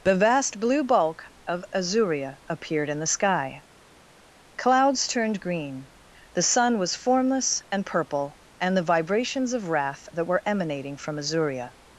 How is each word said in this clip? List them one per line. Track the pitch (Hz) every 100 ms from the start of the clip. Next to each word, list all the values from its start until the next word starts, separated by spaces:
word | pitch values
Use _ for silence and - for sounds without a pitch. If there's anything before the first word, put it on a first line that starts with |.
The | 185
vast | 190 214 262 262 208
blue | 233 277
bulk | 262 233 160 165 - - -
of | 175 -
Azuria | 196 180 214 202 147 135 139 -
appeared | 139 - 156 147
in | 147
the | 160
sky. | - 202 175 135 135 - - - - - - - - - -
Clouds | 247 262 277 262 -
turned | 247 220 202
green. | 175 175 143 131 135 - - - -
The | -
sun | 170 247 240 226
was | 175 -
formless | 247 262 262 262 240 - -
and | 196 190
purple | 180 151 143 143 - - -
and | 180 185
the |
vibrations | 170 165 165 208 247 277 254
of | 247 185
wrath | 156 139 143 -
that | 170
were | 170 180 -
emanating | 202 165 143 139 143
from | - 151
Azuria. | 143 165 156 127 123 - -